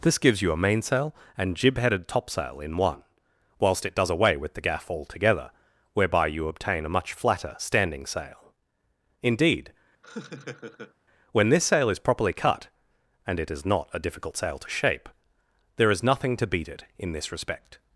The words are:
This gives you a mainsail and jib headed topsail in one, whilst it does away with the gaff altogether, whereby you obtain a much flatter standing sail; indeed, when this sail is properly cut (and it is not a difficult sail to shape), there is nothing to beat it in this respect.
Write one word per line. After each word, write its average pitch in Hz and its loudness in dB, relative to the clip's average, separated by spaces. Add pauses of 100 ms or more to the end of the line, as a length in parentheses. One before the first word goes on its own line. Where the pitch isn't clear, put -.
This 165 4
gives 110 4
you 92 2
a 78 0
mainsail 110 0 (240)
and 92 -2
jib 131 4
headed 113 0
topsail 71 -4
in 78 -6
one, 90 0 (560)
whilst 95 2
it 95 -6
does 92 2
away 90 2
with 73 -8
the - -12
gaff 82 -4
altogether, 82 0 (420)
whereby 90 2
you 78 -2
obtain 78 -4
a 80 -6
much - -2
flatter 101 0
standing 78 -2
sail; - -10 (680)
indeed, 120 0 (1600)
when 107 4
this 165 6
sail 143 4
is 92 -4
properly 110 2
cut - 0 (580)
(and 87 -2
it 80 -4
is 73 -8
not 95 0
a 87 -6
difficult 82 -8
sail 76 -4
to - -16
shape), - -2 (720)
there 110 6
is 95 0
nothing 127 2
to 113 -2
beat 87 -4
it - -14 (160)
in 87 -6
this 76 -8
respect. - -10 (160)